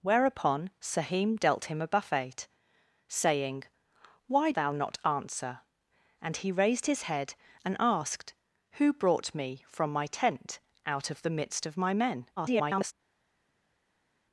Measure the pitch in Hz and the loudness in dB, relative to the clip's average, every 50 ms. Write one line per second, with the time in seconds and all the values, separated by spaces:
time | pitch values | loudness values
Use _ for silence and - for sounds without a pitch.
0 | - 185 214 240 262 269 - - - 147 139 147 170 190 _ _ - - - 180 | 2 4 4 4 4 2 2 2 2 2 2 2 -4 -8 _ _ -10 -4 -2 -2
1 | 151 - 180 185 196 214 226 220 - 156 127 - - - 156 156 160 160 - 202 | -2 0 0 0 2 2 2 2 4 2 2 2 -2 -6 -4 -4 -2 0 0 0
2 | - - 156 135 131 131 - - - _ _ _ _ _ _ _ _ _ _ _ | 2 2 -2 -2 -2 -4 -10 -14 -14 _ _ _ _ _ _ _ _ _ _ _
3 | _ _ - - - 165 151 143 139 135 135 135 - - _ _ _ _ _ _ | _ _ -4 2 2 2 2 2 0 -4 -6 -8 -10 -14 _ _ _ _ _ _
4 | - - - _ _ - 254 277 302 320 262 - 147 143 147 143 139 - - - | -20 -20 -20 _ _ 0 2 2 2 4 2 2 0 0 0 0 -2 -4 -4 -2
5 | - 160 147 135 131 127 - - 135 127 123 123 _ _ _ _ _ _ _ _ | 0 0 0 0 -4 -6 -8 -8 -8 -8 -10 -12 _ _ _ _ _ _ _ _
6 | _ _ _ _ - 165 160 - - 190 185 180 196 220 247 233 - 302 285 - | _ _ _ _ -8 -8 -6 -4 -4 -2 2 2 2 2 2 0 0 -2 -2 -2
7 | - - 156 143 139 - - _ _ - - - _ 151 - - 233 240 214 165 | -2 -4 -2 -2 -2 -6 -10 _ _ -20 -20 -8 _ -4 0 2 2 2 2 0
8 | 135 - - - - - - _ _ _ _ _ _ _ - - 285 294 285 294 | -2 -4 -8 -8 -10 -20 -20 _ _ _ _ _ _ _ -2 2 2 2 4 4
9 | 202 185 165 - - - - 156 135 131 131 135 _ - - - 160 151 147 147 | 4 4 4 4 0 -6 -6 -6 -6 -6 -8 -10 _ -16 -4 -2 -2 0 0 -2
10 | 147 147 - - 269 233 151 - - - - - _ _ _ _ _ 151 143 139 | -2 -4 -2 2 2 2 2 0 -10 -14 -16 -16 _ _ _ _ _ -4 -4 -4
11 | - - 160 - - 170 165 151 143 - - - - 160 147 185 185 185 196 208 | -4 -6 -8 -4 -2 -2 -2 -2 -4 -4 -6 -8 -8 -6 -4 -2 0 0 2 2
12 | 240 254 180 123 120 _ _ 190 160 - 247 214 147 147 190 196 196 - - _ | 0 0 -2 -6 -10 _ _ -6 -2 2 2 2 2 2 0 0 -2 -2 -6 _
13 | _ _ _ _ _ _ _ _ _ _ _ _ _ _ _ _ _ _ _ _ | _ _ _ _ _ _ _ _ _ _ _ _ _ _ _ _ _ _ _ _
14 | _ _ _ _ _ _ | _ _ _ _ _ _